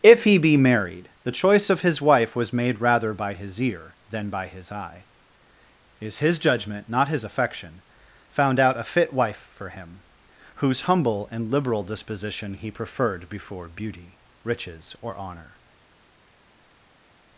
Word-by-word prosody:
If 230 Hz, +1 st, +11 dB
he 205 Hz, -4 st, +7 dB
be 160 Hz, -2 st, +6 dB
married, 105 Hz, -10 st, +2 dB
the 125 Hz, -, -4 dB
choice 200 Hz, +10 st, +4 dB
of 185 Hz, -2 st, +2 dB
his 170 Hz, -5 st, +2 dB
wife 140 Hz, -6 st, +5 dB
was 120 Hz, -1 st, -2 dB
made 120 Hz, -2 st, -1 dB
rather 120 Hz, -2 st, +3 dB
by 100 Hz, 0 st, -5 dB
his 100 Hz, +2 st, -10 dB
ear, 95 Hz, -11 st, -4 dB
than 105 Hz, -2 st, -7 dB
by 95 Hz, -2 st, -6 dB
his 95 Hz, -1 st, -16 dB
eye; 90 Hz, -4 st, -12 dB, 0.9 s
is 110 Hz, 0 st, -8 dB
his 160 Hz, +2 st, +2 dB
judgment, 105 Hz, -6 st, -1 dB
not 130 Hz, +4 st, +2 dB
his 150 Hz, -6 st, -3 dB
affection, 105 Hz, -, -5 dB, 0.5 s
found 135 Hz, -2 st, +2 dB
out 130 Hz, 0 st, +4 dB
a -, -, -5 dB
fit 170 Hz, -3 st, +1 dB
wife 120 Hz, -5 st, -2 dB
for 95 Hz, -, -12 dB
him, 90 Hz, 0 st, -17 dB, 0.5 s
whose 135 Hz, -2 st, 0 dB
humble 120 Hz, -, +1 dB
and 115 Hz, 0 st, -6 dB
liberal 125 Hz, -7 st, 0 dB
disposition 105 Hz, 0 st, -8 dB
he 110 Hz, +2 st, -10 dB
preferred 105 Hz, -5 st, -4 dB
before 95 Hz, -4 st, -12 dB
beauty, 90 Hz, -1 st, -12 dB, 0.3 s
riches, 90 Hz, -8 st, -7 dB
or -, -, -9 dB
honor. 90 Hz, -4 st, -15 dB
110 Hz, 150 wpm, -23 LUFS, 100-130 Hz, 0.9 s, If